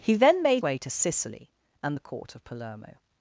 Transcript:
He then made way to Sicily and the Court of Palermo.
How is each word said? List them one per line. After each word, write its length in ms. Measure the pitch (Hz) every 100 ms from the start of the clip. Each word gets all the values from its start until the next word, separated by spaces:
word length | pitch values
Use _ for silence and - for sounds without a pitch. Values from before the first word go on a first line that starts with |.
He 140 | -
then 260 | 220 269 370
made 220 | 311 254
way 160 | 156 135
to 100 | 135
Sicily 600 | - 175 - 117 107 - _ _ _
and 120 | 143
the 80 | 143
Court 360 | - 123 - 123
of 80 |
Palermo. 500 | - 123 117 107 - - _ _